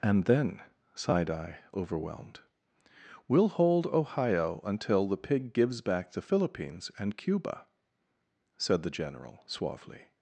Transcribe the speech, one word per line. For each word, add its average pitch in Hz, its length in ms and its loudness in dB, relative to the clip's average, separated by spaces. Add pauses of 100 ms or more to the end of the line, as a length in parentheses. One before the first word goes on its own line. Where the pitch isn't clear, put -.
"And 101 220 4
then?" 123 400 2 (320)
sighed 87 360 0
I, 80 300 -8 (140)
overwhelmed. 82 640 -6 (840)
"We'll 185 220 6
hold 175 380 2
Ohio 113 800 0
until 101 420 2
the 98 100 0
pig 131 360 -2
gives 120 280 2
back 92 320 -2
the 95 100 -6
Philippines 92 760 -4
and 101 180 -4
Cuba," - 500 -4 (880)
said 90 260 0
the 85 80 -4
General, 65 560 -10
suavely. - 640 -8 (140)